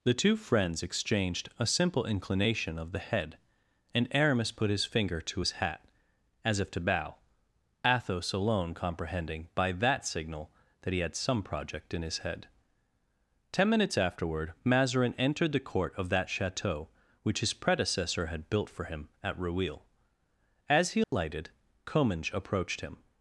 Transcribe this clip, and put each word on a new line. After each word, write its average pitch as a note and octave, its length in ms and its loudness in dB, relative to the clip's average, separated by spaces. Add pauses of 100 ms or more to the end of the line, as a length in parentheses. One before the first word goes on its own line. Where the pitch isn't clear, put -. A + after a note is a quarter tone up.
The B2 120 6
two G#3 200 4
friends F#2+ 460 2
exchanged F#2 680 0 (100)
a A2 80 2
simple F3 380 2
inclination G2 760 0
of E2 120 -6
the G2 140 -4
head D#2+ 320 -2 (560)
and B2 180 2
Aramis C#3 400 2
put G#2 200 0
his G2+ 140 0
finger F2+ 360 0
to - 200 -6
his F2+ 140 0
hat, - 360 -4 (560)
as G#2 140 2
if F#2+ 140 -2
to F#2+ 80 -2
bow, E2+ 360 0 (680)
Athos A#2 480 0
alone F#2+ 420 0
comprehending E2+ 800 -4
by F#2 160 2
that A#2 340 0
signal D#2+ 460 -6 (300)
that F#2 120 -2
he F#2 60 0
had E2 160 -2
some A#2+ 260 0
project - 540 -8
in E2 80 -4
his D#2+ 160 -6
head. - 300 -8 (1040)
Ten F#3+ 160 4
minutes D#3 280 2
afterward E2 560 0 (120)
Mazarin B2+ 520 4
entered D3 360 0
the C3+ 140 -2
court F2 300 -2
of F#2 140 -2
that F#2 180 2
chateau F2 600 -4 (340)
which - 180 0
his G#2 140 0
predecessor B2 720 0
had D#2+ 240 -8
built G#2 180 0
for - 160 -10
him D2+ 240 -10 (140)
at F#2 160 -4
Rueil; F2 480 -2 (840)
as E3 220 4
he A3 100 2
alighted, E2 480 -2 (380)
Comminges G2+ 480 2
approached - 460 -2
him. D#2+ 180 -10 (220)